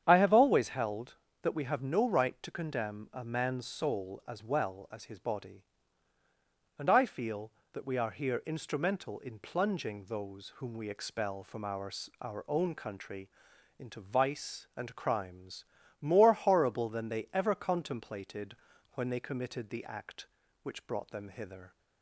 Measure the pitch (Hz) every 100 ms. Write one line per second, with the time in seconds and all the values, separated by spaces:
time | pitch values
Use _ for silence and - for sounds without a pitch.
0 | - 180 196 220 277 160 113 - 110 104
1 | 127 - _ _ 170 156 127 131 131 170
2 | 240 170 127 - - - 160 135 107 104
3 | 107 131 117 120 127 127 117 - 151 107
4 | 95 98 - 110 110 147 101 95 95 107
5 | - 101 120 104 98 98 _ _ _ _
6 | _ _ _ _ _ _ _ - 147 226
7 | 269 - 113 104 110 _ _ - 135 127
8 | 113 - 139 120 - 156 - 147 170 202
9 | - 104 123 110 - 170 202 190 113 104
10 | 95 110 101 98 - - 127 113 104 101
11 | - - 104 98 95 110 104 98 98 -
12 | - _ 120 104 - 147 180 160 113 98
13 | - 98 98 _ _ - _ _ 120 113
14 | 98 123 135 143 - - - - 120 -
15 | - 113 92 90 92 - - _ _ _
16 | 147 180 220 208 - 185 131 113 113 113
17 | 110 110 - 190 190 190 - 175 - 123
18 | - 101 98 104 98 - _ _ _ -
19 | 123 123 - 127 123 - 110 - - 107
20 | - - - _ _ _ 139 - - 110
21 | - 104 101 95 98 92 90 _ _ _